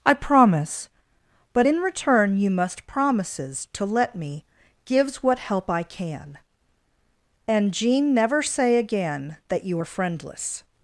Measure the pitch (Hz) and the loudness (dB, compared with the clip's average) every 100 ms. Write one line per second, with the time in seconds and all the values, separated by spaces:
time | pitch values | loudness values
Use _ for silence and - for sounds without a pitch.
0 | - 285 - 277 233 160 151 - - _ | 4 2 4 6 6 4 -2 -10 -14 _
1 | _ _ _ _ _ 247 254 320 370 - | _ _ _ _ _ 2 2 2 -2 -4
2 | - 240 202 196 202 185 180 - - 269 | 2 2 4 2 0 0 -2 -6 -10 -2
3 | 277 233 185 - 135 135 - - 202 226 | 0 0 -4 -8 -10 -10 -12 -6 -2 0
4 | - 180 147 147 _ _ _ _ - 254 | 0 -4 -10 -10 _ _ _ _ 0 2
5 | 277 - 254 247 - 196 190 170 170 - | 2 0 0 0 -2 -4 -2 -4 -6 -10
6 | 175 147 143 143 _ _ _ _ _ _ | -10 -10 -14 -20 _ _ _ _ _ _
7 | _ _ _ _ - 214 202 175 233 269 | _ _ _ _ -2 0 0 0 2 2
8 | 285 247 226 294 285 - 247 240 220 208 | 4 2 2 0 -2 0 2 2 2 -2
9 | 170 143 143 156 _ 185 185 170 156 - | -2 -6 -10 -14 _ -4 -2 -4 -4 -4
10 | 180 160 131 - - - _ _ | -4 -4 -10 -12 -10 -12 _ _